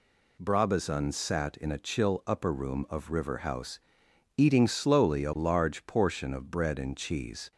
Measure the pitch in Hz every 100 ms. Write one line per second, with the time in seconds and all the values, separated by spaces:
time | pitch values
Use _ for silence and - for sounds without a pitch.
0 | _ _ _ _ 87 101 107 92 - 73
1 | 71 - - 82 73 - 76 71 - -
2 | 101 92 - 107 95 69 67 67 69 78
3 | 78 80 71 64 80 64 62 - _ _
4 | _ _ _ - 147 131 117 - 135 143
5 | 98 71 71 76 82 87 80 78 - 120
6 | 92 - 69 65 69 85 80 69 67 69
7 | - 78 58 53 -